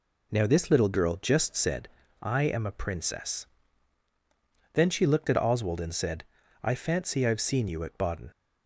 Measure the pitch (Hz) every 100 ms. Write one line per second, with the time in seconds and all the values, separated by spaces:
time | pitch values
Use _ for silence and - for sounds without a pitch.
0 | _ _ _ 107 107 127 - 143 104 98
1 | 85 87 - 151 - - - 64 - _
2 | _ _ 101 127 147 117 107 - - 87
3 | - - - - - _ _ _ _ _
4 | _ _ _ _ _ _ _ - 175 -
5 | 160 151 - 127 113 120 98 85 82 85
6 | 85 80 - _ _ _ - 127 - 175
7 | 175 139 123 110 - 135 104 80 82 _
8 | 90 82 64 _ _ _